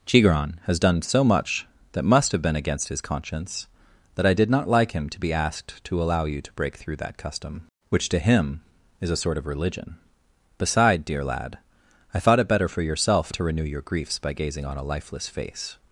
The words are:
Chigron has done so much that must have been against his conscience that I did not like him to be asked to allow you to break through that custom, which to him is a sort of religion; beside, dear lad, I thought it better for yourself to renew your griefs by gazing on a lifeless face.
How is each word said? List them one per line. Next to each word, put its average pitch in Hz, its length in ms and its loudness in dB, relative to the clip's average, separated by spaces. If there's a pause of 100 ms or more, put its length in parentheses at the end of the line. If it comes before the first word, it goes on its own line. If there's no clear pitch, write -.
Chigron 82 600 4
has 87 140 0
done 87 220 4
so 131 220 2
much 101 440 2 (260)
that 78 100 -2
must 123 280 4
have 90 100 -2
been 80 140 0
against 73 340 -4
his 69 120 -6
conscience - 680 -6 (480)
that 95 100 0
I 95 80 6
did 104 160 4
not 131 200 0
like 117 220 4
him 73 180 -4
to - 100 -12
be 85 140 -2
asked - 520 -4
to 87 160 -2
allow 82 240 0
you 73 160 -4
to - 120 -18
break 71 220 -4
through 76 220 -10
that - 200 -10
custom, 78 460 -10 (260)
which - 200 0
to 87 100 2
him 80 420 2 (380)
is 90 100 -4
a 82 80 0
sort 80 200 -2
of 73 80 -6
religion; 78 520 -4 (600)
beside, 101 480 4
dear 71 180 -4
lad, 64 360 -6 (560)
I 95 40 0
thought 117 200 6
it 107 80 0
better 98 200 2
for - 140 -4
yourself 82 540 0
to - 80 -4
renew 80 220 0
your 71 180 -6
griefs - 360 -4
by 73 140 -6
gazing 73 320 -6
on 69 120 -6
a 69 80 -8
lifeless 73 420 -8
face. - 500 -10 (160)